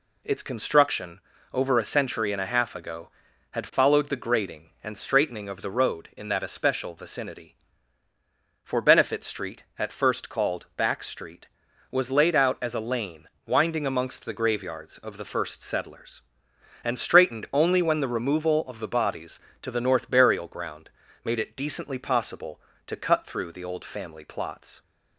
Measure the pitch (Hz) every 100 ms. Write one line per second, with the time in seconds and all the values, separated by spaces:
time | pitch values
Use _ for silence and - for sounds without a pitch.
0 | _ _ - 135 - 117 - 151 143 -
1 | 87 90 _ _ _ 135 135 123 110 147
2 | 131 - 107 101 95 123 120 90 85 82
3 | 87 _ _ _ _ 120 110 - 135 147
4 | 139 127 117 120 92 80 78 _ 104 104
5 | - 139 151 117 101 95 101 110 127 82
6 | - - 107 98 92 - 143 131 92 85
7 | 87 - 104 85 82 _ _ _ _ _
8 | _ _ _ _ _ _ - 120 113 165
9 | 147 107 - - 98 - _ - 107 -
10 | 131 120 - 117 104 90 - - 113 139
11 | - - 85 85 - _ _ _ _ 131
12 | 131 139 165 156 131 - 120 113 113 127
13 | 101 80 80 _ - 127 165 156 143 131
14 | 127 - - 107 113 107 92 80 80 -
15 | 110 98 104 117 98 - - 104 85 73
16 | - - _ _ _ _ _ - 120 123
17 | - 175 180 113 - 139 170 185 165 156
18 | 135 117 127 151 156 156 - 113 110 120
19 | 107 85 82 - - _ - 120 123 127
20 | - 131 123 95 85 87 85 78 80 _
21 | _ _ 117 117 - - 147 - - 135
22 | - 127 - - 80 76 _ _ - 104
23 | - 165 - 110 87 90 90 90 - 104
24 | 90 80 76 - 87 78 - - _ _
25 | _